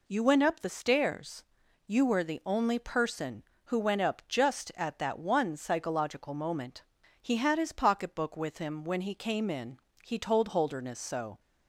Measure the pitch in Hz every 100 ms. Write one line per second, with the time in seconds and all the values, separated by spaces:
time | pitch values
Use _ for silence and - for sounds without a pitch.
0 | _ 196 233 277 294 320 180 - - 269
1 | 226 - - - _ _ _ _ - 220
2 | 269 190 165 156 185 214 233 240 - 247
3 | 233 - 135 104 - _ - 233 208 202
4 | 175 - - - 277 - - - 160 -
5 | 139 - 170 269 214 151 - 165 165 160
6 | 151 143 - 147 156 165 127 - _ _
7 | _ _ - 233 285 311 320 - 226 196
8 | - - 156 160 156 - 156 156 156 185
9 | 190 190 226 214 214 143 120 123 _ _
10 | - 233 - 220 220 180 151 139 127 120
11 | - 131 110 110 _ _